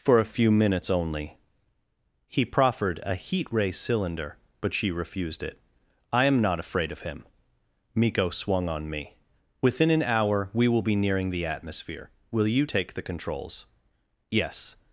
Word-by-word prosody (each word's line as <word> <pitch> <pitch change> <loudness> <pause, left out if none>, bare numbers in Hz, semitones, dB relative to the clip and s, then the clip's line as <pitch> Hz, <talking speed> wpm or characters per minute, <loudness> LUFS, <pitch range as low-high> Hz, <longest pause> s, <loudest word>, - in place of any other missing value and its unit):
"For 115 - +7
a 110 - +3
few 115 +1 +2
minutes 105 -4 +3
only." 80 -4 -2 0.9
He 135 - +1
proffered 115 - +2
a 95 - -2
heat 165 - -3
ray 105 -4 +2
cylinder 90 - -2 0.2
but - - -2
she 100 - +1
refused 85 -1 -5
it. - - -8 0.5
"I 125 +2 +5
am 135 -3 +5
not 90 -5 +2
afraid - - -2
of - - -11
him." - - -9 0.7
Miko 110 -6 +2
swung 95 -2 0
on 75 -1 -5
me. 75 -2 -8 0.4
"Within 160 +6 +4
an 160 0 +5
hour 105 -6 +2
we 120 +1 +4
will 120 -1 +3
be 110 -2 +1
nearing 95 -2 +1
the 90 -2 -2
atmosphere. 80 -1 -5 0.2
Will 110 -2 +2
you 130 +7 +3
take 120 - -1
the - - -6
controls?" - - -7 0.7
"Yes." - - -1
100 Hz, 160 wpm, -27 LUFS, 90-115 Hz, 0.9 s, For